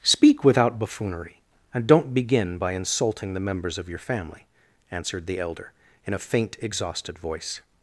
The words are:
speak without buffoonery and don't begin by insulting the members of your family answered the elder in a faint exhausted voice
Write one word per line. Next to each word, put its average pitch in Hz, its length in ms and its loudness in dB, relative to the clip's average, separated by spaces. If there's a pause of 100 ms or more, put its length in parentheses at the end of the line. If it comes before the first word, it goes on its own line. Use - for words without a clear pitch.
speak - 400 6
without 120 360 6
buffoonery 92 600 -6 (320)
and 120 120 -4
don't 143 280 6
begin 117 440 0
by 90 180 -2
insulting 95 640 -4
the 95 60 -4
members 92 380 -4
of 87 100 -10
your 85 100 -10
family 92 480 -8 (440)
answered 87 360 -8
the 92 120 -6
elder 87 340 -8 (340)
in 101 80 -4
a 95 40 -4
faint 113 420 -2
exhausted 90 580 -8
voice 80 420 -10 (220)